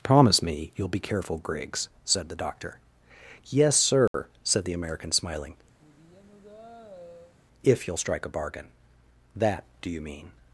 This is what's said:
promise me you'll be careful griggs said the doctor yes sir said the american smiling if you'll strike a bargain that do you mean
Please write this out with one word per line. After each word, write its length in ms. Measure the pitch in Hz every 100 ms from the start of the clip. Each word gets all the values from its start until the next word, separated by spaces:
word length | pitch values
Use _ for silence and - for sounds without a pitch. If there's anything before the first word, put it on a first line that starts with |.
promise 380 | - 135 120 92
me 320 | 85 73 80
you'll 120 | - 95
be 120 | 92
careful 380 | - 104 87 82
griggs 520 | - 76 73 - - _
said 260 | - 95 80
the 60 |
doctor 440 | 82 78 - - - _ _ _ - - -
yes 320 | - 131 147 139
sir 500 | - 135 120 67 - _
said 220 | - 107
the 100 | 90
american 380 | 87 82 78 82
smiling 440 | - 90 76 69 67 _ _ - _ 165 185 202 208 202 214 320 466 440 180 170 170 - _ _ _
if 240 | 143 117 -
you'll 100 | 85
strike 280 | - 80 80
a 100 | 78
bargain 320 | 76 - 55 _ _ _ _ _ _
that 300 | 98 107 92 - _
do 100 | 92
you 120 | 82
mean 320 | 78 69 - - -